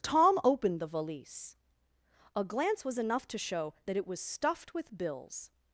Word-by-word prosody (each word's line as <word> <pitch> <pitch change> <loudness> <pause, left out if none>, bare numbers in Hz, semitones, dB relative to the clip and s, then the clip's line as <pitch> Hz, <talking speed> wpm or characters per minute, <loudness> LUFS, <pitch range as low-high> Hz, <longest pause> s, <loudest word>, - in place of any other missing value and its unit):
Tom 345 +6 +7
opened 245 -10 +4
the 165 - -4
valise. 155 - -7 0.8
A 205 - +2
glance 300 - 0
was 260 -2 -3
enough 235 +2 0
to 220 - -5
show 160 -6 -3
that 195 -1 -3
it 200 - 0
was 185 -2 -6
stuffed 320 +3 -2
with 315 -11 -7
bills. 150 - -6
205 Hz, 165 wpm, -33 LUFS, 170-280 Hz, 0.8 s, Tom